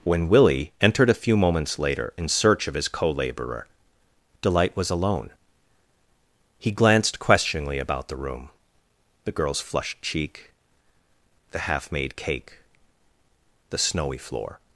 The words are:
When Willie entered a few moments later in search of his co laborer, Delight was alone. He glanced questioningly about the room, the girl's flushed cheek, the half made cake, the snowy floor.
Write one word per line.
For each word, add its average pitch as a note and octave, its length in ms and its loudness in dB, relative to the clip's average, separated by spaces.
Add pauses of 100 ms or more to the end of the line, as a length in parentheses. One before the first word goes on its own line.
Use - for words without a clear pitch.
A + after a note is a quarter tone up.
When E2+ 260 0
Willie E2+ 520 6
entered A#2 300 4
a - 20 4
few A2 240 2
moments E2+ 400 2
later C#2+ 400 -2
in E2+ 100 -6
search - 400 2
of C#2+ 60 -8
his D2 140 -4
co - 240 -2
laborer, B1 560 -6 (760)
Delight F2+ 340 2
was F#2 140 -4
alone. F2 400 -2 (1300)
He - 140 -4
glanced A2 480 4
questioningly D2 580 2
about C2+ 300 -6
the C2+ 80 -10
room, C2 340 -10 (760)
the G#2 60 -4
girl's D2 300 -2
flushed - 400 -6
cheek, - 500 -8 (1000)
the F2 80 -8
half D2+ 320 -4
made C#2 240 -4
cake, - 460 -8 (1080)
the - 80 -6
snowy C#2+ 400 -2
floor. - 440 -10 (140)